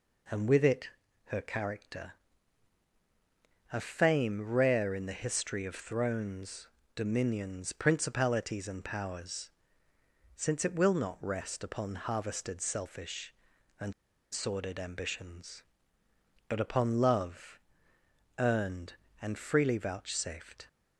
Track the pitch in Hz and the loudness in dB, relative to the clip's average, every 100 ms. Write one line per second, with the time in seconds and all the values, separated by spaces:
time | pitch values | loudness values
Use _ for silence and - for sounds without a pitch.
0 | _ _ - 107 107 139 143 127 - - | _ _ -6 -2 4 6 6 4 -4 -18
1 | _ _ - 104 - 110 101 104 _ 92 | _ _ -6 -6 -4 -4 -4 -6 _ -12
2 | 87 - _ _ _ _ _ _ _ _ | -12 -16 _ _ _ _ _ _ _ _
3 | _ _ _ _ _ _ _ 117 - - | _ _ _ _ _ _ _ -6 -6 4
4 | 165 151 117 104 107 123 131 120 101 95 | 6 6 2 0 0 4 6 6 2 -2
5 | 95 92 120 - - 104 95 - - 113 | -4 -4 -2 -2 -2 -4 -4 -6 -4 0
6 | 120 113 104 95 95 - - _ _ - | 2 0 -2 -6 -10 -12 -16 _ _ -4
7 | 107 117 127 107 98 92 92 - 151 156 | 0 2 2 0 -4 -6 -8 2 2 4
8 | - 123 127 117 - 104 98 98 - 104 | 0 0 2 2 0 -6 -6 -8 -6 -4
9 | 98 90 87 - - _ _ _ _ _ | -4 -6 -8 -10 -12 _ _ _ _ _
10 | _ _ - - - 151 180 175 190 180 | _ _ -20 -4 -2 0 -2 4 4 4
11 | 98 90 98 95 - - 95 - 101 95 | 0 -2 -4 -4 -4 -8 -6 -4 -4 -4
12 | - 110 104 - - 92 - 107 92 - | -2 -2 -2 -6 -6 -4 -4 -4 -6 -10
13 | 85 - - _ _ _ _ _ 104 - | -10 -10 -10 _ _ _ _ _ -8 -8
14 | _ _ _ - 117 98 95 92 90 90 | _ _ _ -6 -2 -2 -4 -6 -8 -6
15 | 90 - 90 87 - - _ _ _ _ | -6 -6 -10 -12 -14 -18 _ _ _ _
16 | _ _ _ _ _ 110 110 131 120 117 | _ _ _ _ _ -2 2 2 4 4
17 | 127 113 90 87 - - _ _ _ _ | 6 4 0 -8 -20 -20 _ _ _ _
18 | _ _ _ - 123 113 98 92 87 - | _ _ _ 2 4 4 2 -4 -8 -14
19 | _ _ 107 104 - 151 139 113 98 95 | _ _ -6 -6 2 4 4 2 -2 -4
20 | - - - 80 - - - _ _ | -6 -6 -6 -8 -16 -20 -20 _ _